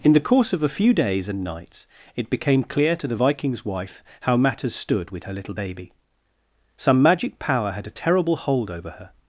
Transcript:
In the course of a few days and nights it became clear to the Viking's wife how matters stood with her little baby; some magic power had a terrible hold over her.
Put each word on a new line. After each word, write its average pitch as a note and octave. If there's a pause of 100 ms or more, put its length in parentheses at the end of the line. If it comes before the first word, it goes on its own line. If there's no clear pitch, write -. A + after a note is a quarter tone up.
In D3+
the D3+
course B3
of D#3
a D3
few A3+
days G2
and G2
nights E2+ (300)
it A#2+
became C3+
clear D3+
to E3
the A#2+
Viking's C3
wife F#2+ (220)
how B2
matters B2+
stood G2
with F2+
her G2
little G2
baby; F#2 (840)
some C3
magic E3+
power A2+
had G2
a -
terrible E3
hold B2+
over F2
her. - (180)